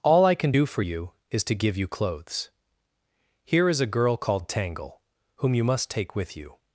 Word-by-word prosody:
All 165 +5 +8
I 185 - +7
can 155 -5 0
do 140 +2 +5
for 125 - -3
you 85 -2 -4 0.2
is 110 -3 +1
to 115 - 0
give 105 -1 0
you 95 -1 -2
clothes. - - -4 0.9
Here 175 +2 +4
is 165 -5 +2
a 135 - +2
girl 120 +2 +2
called 100 -6 -2
Tangle, 90 -7 -5 0.3
whom 130 -2 +1
you 120 -1 +2
must 130 0 +1
take 105 -4 -4
with 95 -6 -5
you." 75 -1 -15
115 Hz, 205 wpm, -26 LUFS, 95-135 Hz, 0.9 s, All